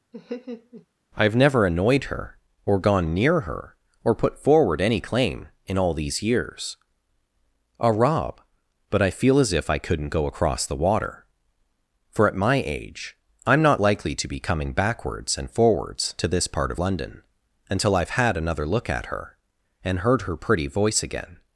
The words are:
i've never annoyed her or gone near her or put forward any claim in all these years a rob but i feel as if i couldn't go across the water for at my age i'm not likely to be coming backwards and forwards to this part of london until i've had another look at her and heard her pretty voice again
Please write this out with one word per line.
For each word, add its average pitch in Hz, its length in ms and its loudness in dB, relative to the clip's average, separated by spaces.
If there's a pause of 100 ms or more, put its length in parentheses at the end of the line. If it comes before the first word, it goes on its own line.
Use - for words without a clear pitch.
(1160)
i've 107 200 2
never 131 300 4
annoyed 92 400 2
her - 320 -10 (280)
or 101 140 2
gone 90 340 2
near 139 280 2
her 62 340 -12 (280)
or 117 120 2
put - 220 -2
forward 123 440 4
any 104 180 2
claim 101 480 -2 (180)
in 95 120 -2
all 90 160 2
these 73 280 -4
years 104 560 -2 (1000)
a 117 120 2
rob 113 500 0 (480)
but 101 120 2
i 95 80 4
feel 131 300 2
as 113 120 2
if 78 200 -2
i 73 80 0
couldn't 76 300 -4
go 76 180 0
across 69 400 -2
the 71 80 -6
water 92 500 -2 (840)
for 104 160 4
at - 80 0
my 113 220 2
age 65 600 -8 (280)
i'm 135 160 4
not 143 200 4
likely 101 380 2
to - 100 -6
be 127 140 -8
coming 73 320 -4
backwards 71 640 -4
and 67 120 -10
forwards 98 680 0
to - 100 -2
this 85 220 0
part 65 240 -4
of 69 80 -6
london 82 460 -4 (460)
until 98 280 2
i've 85 140 0
had 117 260 0
another 80 280 -4
look 95 240 -2
at 65 180 -4
her - 300 -12 (460)
and 92 160 -2
heard 117 240 0
her 92 140 -6
pretty 82 320 0
voice 104 340 0
again - 360 -10 (160)